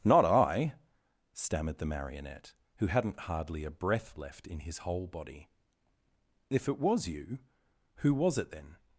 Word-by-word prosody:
"Not - - +9
I," 145 +2 +5 0.6
stammered 80 0 -3
the - - -5
Marionette, 70 -2 -8 0.2
who - - +1
hadn't 115 -5 0
hardly 80 -2 -5
a 75 - -7
breath 110 +7 -2
left 70 +4 -13
in 85 -5 -10
his 85 +3 -8
whole 90 +1 -4
body. 90 - -13 1.0
"If 130 0 0
it 140 - 0
was 225 +1 +2
you, 85 - -8 0.6
who 145 - +4
was 160 +1 +2
it, 110 - -2
then?" 75 +2 -16
90 Hz, 155 wpm, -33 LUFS, 75-125 Hz, 1.0 s, Not